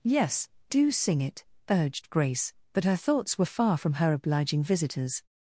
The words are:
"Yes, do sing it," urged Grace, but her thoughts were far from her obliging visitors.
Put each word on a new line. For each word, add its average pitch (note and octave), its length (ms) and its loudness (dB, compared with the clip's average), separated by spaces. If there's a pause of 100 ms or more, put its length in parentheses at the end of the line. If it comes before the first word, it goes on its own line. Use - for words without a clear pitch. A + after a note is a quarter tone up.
"Yes, A#3+ 460 0 (200)
do C#4+ 240 2
sing D3+ 280 0
it," C3+ 220 -6 (260)
urged D#3+ 400 0
Grace, C3+ 440 -2 (180)
but F#3+ 140 -2
her F#3+ 100 2
thoughts C4 420 -2
were F#3+ 80 2
far G#3 320 0
from D3+ 180 -2
her D#3+ 180 2
obliging D3 500 0
visitors. D3 600 -2 (200)